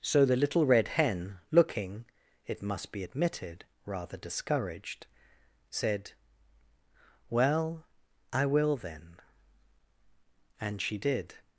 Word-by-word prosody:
So 145 -2 +6
the 130 -1 +4
Little 145 +5 +3
Red 125 -5 +6
Hen, 100 - 0
looking, 110 - +3 0.4
it - - -6
must 100 -2 -5
be 100 -2 -6
admitted, 95 - -3 0.2
rather 90 -3 -6
discouraged, - - -4 0.6
said, 105 -2 -2 1.2
"Well, 155 +6 +2 0.5
I 135 +3 +2
will, 150 +1 +3
then." 85 - -12 1.4
And 105 -2 -4
she 105 - -1
did. 130 +5 -2
115 Hz, 105 wpm, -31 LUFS, 100-145 Hz, 1.4 s, So